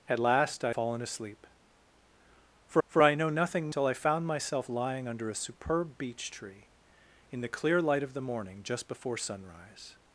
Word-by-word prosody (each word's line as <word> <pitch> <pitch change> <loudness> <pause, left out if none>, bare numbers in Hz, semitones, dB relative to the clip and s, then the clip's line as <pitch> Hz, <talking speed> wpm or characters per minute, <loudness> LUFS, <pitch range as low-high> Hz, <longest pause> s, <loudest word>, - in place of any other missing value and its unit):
At 125 -2 +1
last 120 +4 +4
I 120 - +1
fallen 115 0 -1
asleep; 110 -3 -8 1.2
for - - +3
for 155 - +6
I 150 0 +10
know 160 +1 +1
nothing 170 0 0
till 140 -2 +1
I 130 - +3
found 155 +5 +1
myself 145 -4 -2
lying 125 +1 -3
under 115 -1 -5
a 105 - -5
superb 160 +6 -3
beech 125 -3 -6
tree, 100 -1 -15 0.6
in 125 - -7
the 120 - -4
clear 165 +8 +2
light 145 -3 +3
of 140 -1 -6
the 140 - -5
morning, 105 -6 -7
just 120 +4 -5
before 120 -3 -6
sunrise. 95 -2 -9
125 Hz, 175 wpm, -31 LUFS, 115-150 Hz, 1.2 s, I